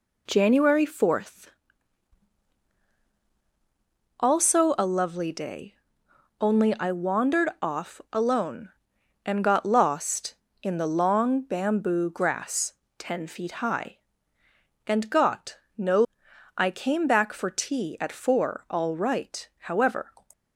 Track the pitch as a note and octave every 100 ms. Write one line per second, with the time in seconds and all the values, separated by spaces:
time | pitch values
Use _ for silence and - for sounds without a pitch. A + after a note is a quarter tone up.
0 | _ _ - G3+ G3+ C4 D4 D4 D4 -
1 | F#3 C3 - - - _ _ _ _ _
2 | _ _ _ _ _ _ _ _ _ _
3 | _ _ _ _ _ _ _ _ _ _
4 | _ - B3 D#4+ - E4 D#4+ - F#3+ F#3
5 | F3+ E3+ E3 E3 D3+ D#2+ G3+ _ _ _
6 | _ _ _ _ G#3+ A3 A3 - F3+ F3+
7 | F3+ G3 C4 E4+ E4 - E3+ D3 F3 -
8 | - A3 A#3 B3+ E3 A#2+ - _ _ _
9 | _ _ - G3+ G3+ G3 G3 A#3+ E3+ D3
10 | - - - _ _ _ G3 F3 D#3+ E3
11 | F3+ G#3 A#3+ C4 C4 F3+ G3+ G#3+ F3+ F3
12 | E3+ E3+ F3 B2+ - - - _ _ _
13 | - - D#3+ - F3 - A#3 G3 - _
14 | _ _ _ _ _ _ _ _ - G#3+
15 | G#3+ D#4 A#3 A2+ - - _ - F#3 F#3+
16 | A#3 _ _ - - - F#3 F#3 B3+ D#4
17 | D#4 A3 G#3+ - F#3 - - C#4 E3+ -
18 | D#3 - - B3+ D3+ - _ F3 E3 D#3+
19 | A3 C4 - - - _ - F3 B3+ -
20 | - _ _ - _